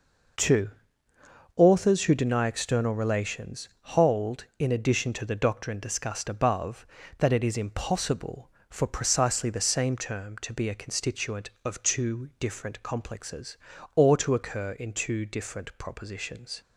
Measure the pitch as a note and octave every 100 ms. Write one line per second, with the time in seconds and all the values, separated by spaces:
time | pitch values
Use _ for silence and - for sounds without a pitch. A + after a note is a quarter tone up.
0 | _ _ _ - - A#2+ G2 - _ _
1 | _ _ - - - - F3 F#3+ G3+ G3
2 | - C#3+ B2 A#2+ A#2 - - A#2+ A#2 G#2+
3 | A2 G#2 G#2 - - - - _ - -
4 | D#3+ G#2+ G#2+ B2 - _ C3+ A#2+ A#2+ B2
5 | B2 A2+ A2 G#2 A#2 - - G#2+ A2+ -
6 | A2+ G2+ - G#2 B2+ F#2 E2+ A#2+ - -
7 | - - D3 B2 A#2+ A2+ G#2 - - F#3
8 | - A#2+ - - - _ _ - - -
9 | A#2 - B2 - A#2 G#2+ - - B2+ B2
10 | - G#2 G2+ G#2+ - A2+ A2+ G2+ - -
11 | B2+ - - G#2 - _ A#2+ - - -
12 | A#2 A#2 C3+ _ A#2 - G#2+ - - A#2
13 | - A2+ - - - - - - - -
14 | C#3 C#3+ - B2 - G#2+ G2 - A#2 G#2+
15 | - A2+ G#2+ G#2+ - G2+ - - - -
16 | G#2 G2 - - A#2+ - _